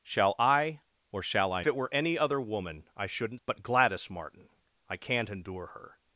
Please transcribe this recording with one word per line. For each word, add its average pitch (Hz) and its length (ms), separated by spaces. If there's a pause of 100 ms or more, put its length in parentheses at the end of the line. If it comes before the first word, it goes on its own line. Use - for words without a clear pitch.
Shall 101 340
I 147 440 (300)
or 98 100
shall 98 320
I 90 120
it 135 100
were 127 160
any 160 260
other 143 220
woman 95 560
I 101 100
shouldn't 117 400
but 113 160
Gladys 120 480
Martin! 85 400 (380)
I 92 100
can't 120 320
endure 92 380
her. - 320 (160)